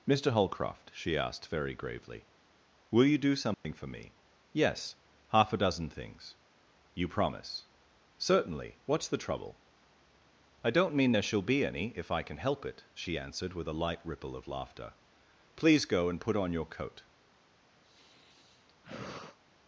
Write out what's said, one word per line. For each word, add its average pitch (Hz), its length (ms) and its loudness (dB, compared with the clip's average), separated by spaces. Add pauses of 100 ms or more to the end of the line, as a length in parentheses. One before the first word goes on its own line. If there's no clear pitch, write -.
"Mister 139 240 4
Holcroft," 95 640 0
she 80 220 -2
asked 62 300 -4
very 69 280 -4
gravely, 58 500 -10 (640)
"will 120 160 8
you 147 140 4
do 139 160 2
something 104 360 -4
for - 140 -12
me?" 58 280 -12 (380)
"Yes, - 440 0 (320)
half 110 260 4
a 110 40 -2
dozen 85 340 0
things." - 460 -16 (580)
"You 87 120 -2
promise?" 80 580 -2 (520)
"Certainly! 76 680 0
What's 151 220 0
the 131 140 -2
trouble?" 53 380 -6 (1040)
"I 117 80 4
don't 170 240 4
mean 131 180 6
there 104 120 6
shall 104 200 0
be 127 220 2
any 76 320 -4
if 87 160 -4
I 80 100 0
can 76 140 -10
help 127 280 -4
it," - 200 -10 (100)
she 80 240 -4
answered 73 360 -8
with 82 120 -6
a 80 120 -4
light 85 260 -2
ripple 69 320 -8
of 64 100 -12
laughter. 64 480 -10 (600)
"Please 156 280 6
go 87 240 2
and 85 120 -2
put 101 160 0
on 87 160 0
your 80 140 -2
coat." - 360 -10 (2750)